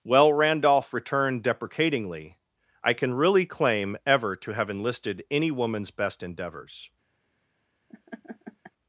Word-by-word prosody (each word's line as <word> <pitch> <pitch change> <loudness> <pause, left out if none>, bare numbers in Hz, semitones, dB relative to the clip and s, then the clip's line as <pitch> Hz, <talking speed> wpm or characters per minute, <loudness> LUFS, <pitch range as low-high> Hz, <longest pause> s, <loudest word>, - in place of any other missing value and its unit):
"Well," 140 +5 +6
Randolph 150 -2 +3
returned 135 -4 -1
deprecatingly, 105 - -3 0.5
"I - - +4
can 125 - -3
really 185 +8 +4
claim 105 - -1
ever 130 -9 +3
to 110 - -10
have 105 0 -3
enlisted 105 -1 -6
any 155 +2 0
woman's 115 -7 -4
best 100 -2 -5
endeavors." 90 -1 -12
125 Hz, 110 wpm, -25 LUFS, 100-145 Hz, 0.5 s, Well